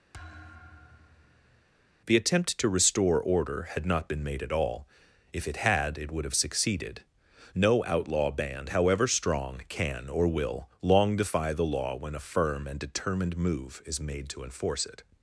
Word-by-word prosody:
The 115 - +6
attempt 175 +10 +3
to - - +3
restore 95 -1 +5
order 90 -1 0
had - - -6
not 85 -1 0
been 75 -1 -5
made 70 -2 -5
at - - -7
all; - - -1 0.5
if - - -6
it - - -5
had, 75 +1 +2
it 75 0 -9
would 80 -2 -4
have 70 - -8
succeeded. - - +1 0.5
No - - +4
outlaw 75 -2 0
band, 70 +1 -6
however 95 +7 +3
strong, 70 - 0
can, 65 -2 -4
or 85 +4 +2
will, 80 -3 -3
long 100 +3 +5
defy 85 -6 0
the 85 +2 0
law 65 -4 -2
when 75 0 -9
a - - -7
firm 75 -1 -1
and 70 +1 -9
determined 90 +2 -3
move 80 -7 -3
is 80 -1 -3
made 70 -2 -8
to 75 - -9
enforce 65 0 -3
it. - - -17
75 Hz, 160 wpm, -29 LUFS, 70-90 Hz, 0.5 s, The